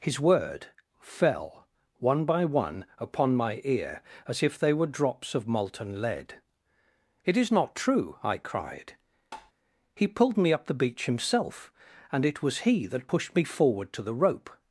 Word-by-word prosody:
His 145 Hz, -6 st, -2 dB
word 175 Hz, +5 st, +3 dB, 0.3 s
fell, -, -, -1 dB, 0.3 s
one 135 Hz, +5 st, +2 dB
by 170 Hz, +2 st, +2 dB
one, 145 Hz, -, -1 dB
upon 135 Hz, -3 st, +1 dB
my 115 Hz, -3 st, -1 dB
ear 135 Hz, -2 st, -2 dB, 0.3 s
as -, -, -3 dB
if 150 Hz, 0 st, +2 dB
they 150 Hz, -2 st, +3 dB
were 165 Hz, +2 st, +1 dB
drops 140 Hz, -1 st, -2 dB
of 120 Hz, -5 st, -2 dB
molten 100 Hz, -2 st, -4 dB
lead. 105 Hz, -, -5 dB, 0.8 s
'It 180 Hz, -, +2 dB
is 245 Hz, -2 st, +3 dB
not 190 Hz, -6 st, +3 dB
true,' 265 Hz, -, 0 dB
I -, -, 0 dB
cried; -, -, -9 dB, 1.0 s
'he 205 Hz, -, +3 dB
pulled 235 Hz, +2 st, +2 dB
me 170 Hz, -4 st, +5 dB
up 155 Hz, -, -3 dB
the -, -, -2 dB
beach 125 Hz, -3 st, -1 dB
himself, 130 Hz, -, -1 dB, 0.4 s
and 140 Hz, -1 st, +1 dB
it 150 Hz, +1 st, 0 dB
was 140 Hz, -1 st, 0 dB
he 240 Hz, -3 st, +3 dB
that 130 Hz, 0 st, -6 dB
pushed 170 Hz, +5 st, -2 dB
me 175 Hz, -2 st, +4 dB
forward 100 Hz, -7 st, +1 dB
to -, -, -7 dB
the 110 Hz, +1 st, -5 dB
rope.' 115 Hz, -, +1 dB
140 Hz, 165 wpm, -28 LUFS, 120-170 Hz, 1.0 s, me